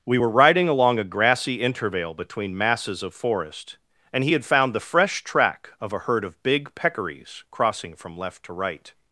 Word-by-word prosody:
We 125 +1 +1
were 120 -2 +2
riding 165 +9 +6
along 125 -5 +3
a 105 - -2
grassy 125 +7 +1
intervale 95 -9 -3
between 100 +2 -8
masses 110 -3 -1
of - - -8
forest, 75 - -6 0.4
and 130 0 0
he 155 +5 +2
had 155 - +1
found 130 -3 +3
the - - -2
fresh - - +1
track - - +1
of - - -9
a - - -5
herd 115 -4 -2
of 85 -3 -12
big 140 +2 0
peccaries 85 - -5
crossing 80 -2 -2
from 85 -2 -16
left 90 0 -10
to 90 - -14
right. 95 +1 -7
115 Hz, 190 wpm, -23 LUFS, 95-130 Hz, 0.4 s, riding